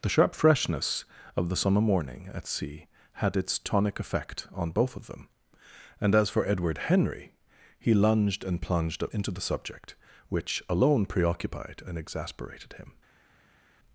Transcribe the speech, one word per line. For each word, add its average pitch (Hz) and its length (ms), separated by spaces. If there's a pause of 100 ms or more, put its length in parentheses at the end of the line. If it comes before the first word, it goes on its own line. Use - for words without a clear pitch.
The 104 80
sharp 175 240
freshness - 720 (300)
of 90 140
the 92 60
summer 98 260
morning 85 520
at - 140
sea 73 400 (260)
had 98 240
its - 220
tonic 104 400
effect - 520
on 87 200
both 123 240
of - 100
them; - 240 (720)
and 101 160
as 107 120
for - 160
Edward 92 360
Henry, - 560 (420)
he 117 160
lunged 104 500
and 87 200
plunged 82 400
at - 100
into - 240
the 85 80
subject - 560 (340)
which - 380
alone 110 380
preoccupied - 800
and 85 140
exasperated - 720
him. - 220 (1000)